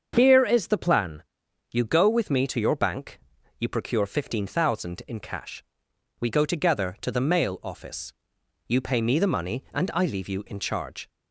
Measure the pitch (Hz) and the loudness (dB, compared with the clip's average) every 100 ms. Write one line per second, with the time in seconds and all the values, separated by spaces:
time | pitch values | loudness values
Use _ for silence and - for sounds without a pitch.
0 | _ - 262 262 226 233 - - 175 131 | _ 4 8 8 6 0 0 -2 2 2
1 | 90 78 _ _ _ _ _ 117 117 160 | 2 -10 _ _ _ _ _ -2 2 4
2 | 208 226 - 135 131 120 107 147 95 95 | 4 2 0 0 0 0 0 0 0 -2
3 | 139 - _ _ _ _ 117 117 - 113 | -10 -20 _ _ _ _ -4 -4 -2 0
4 | 101 - - 107 98 - 156 113 90 87 | 0 -2 -4 -4 -2 0 0 -2 -6 -10
5 | - 110 - 80 - - _ _ _ _ | -8 -10 -8 -10 -10 -16 _ _ _ _
6 | _ _ 120 147 151 160 175 117 92 95 | _ _ -2 0 0 0 0 2 -2 -4
7 | - 120 135 180 113 92 101 85 - - | -4 0 0 2 0 -2 -8 -10 -12 -12
8 | - _ _ _ _ _ _ 123 131 123 | -14 _ _ _ _ _ _ -2 0 0
9 | 113 143 196 104 87 120 - - 185 165 | 2 2 2 0 -2 -6 -6 -4 -2 0
10 | 180 98 95 95 - 98 - 101 67 - | -2 -2 -4 -6 -6 -8 -4 -4 -6 -12
11 | - _ _ | -16 _ _